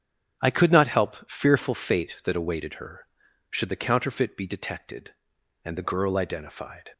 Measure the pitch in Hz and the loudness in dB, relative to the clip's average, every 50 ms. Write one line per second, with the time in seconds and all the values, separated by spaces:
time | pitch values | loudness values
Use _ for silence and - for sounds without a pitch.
0 | _ _ _ _ _ _ _ _ - 131 - - 180 160 170 160 147 120 - 120 | _ _ _ _ _ _ _ _ 0 0 4 4 4 8 8 6 6 6 4 2
1 | 107 - - - - - - - - 143 147 131 - - 120 - - - 110 90 | 2 2 -2 -20 -18 -16 -10 0 4 4 4 4 2 -4 -4 -4 0 0 0 0
2 | 82 - - - _ 92 87 87 85 85 85 80 76 76 - - - - - - | 0 -4 -10 -6 _ -2 -2 -2 -2 -2 -4 -4 -6 -8 -10 -12 -14 -16 -16 -18
3 | - _ _ _ _ _ _ _ _ _ - - - 90 95 - - - 123 127 | -20 _ _ _ _ _ _ _ _ _ -6 -6 -4 -4 -4 -6 0 0 0 2
4 | - 139 - - 131 - - - 98 92 104 - - - 87 - _ - - - | 0 -4 -2 -2 -4 -4 -2 -10 -8 -8 -8 -8 -8 -10 -10 -10 _ -14 -14 -14
5 | - - _ _ _ _ _ _ _ _ _ _ _ 87 85 87 90 - 92 92 | -14 -18 _ _ _ _ _ _ _ _ _ _ _ -8 -8 -6 -6 -4 -2 0
6 | 98 98 95 95 92 90 85 80 78 78 - - 67 - - - - - - | 0 0 0 0 -2 -2 -6 -10 -10 -14 -14 -14 -14 -14 -14 -18 -20 -20 -20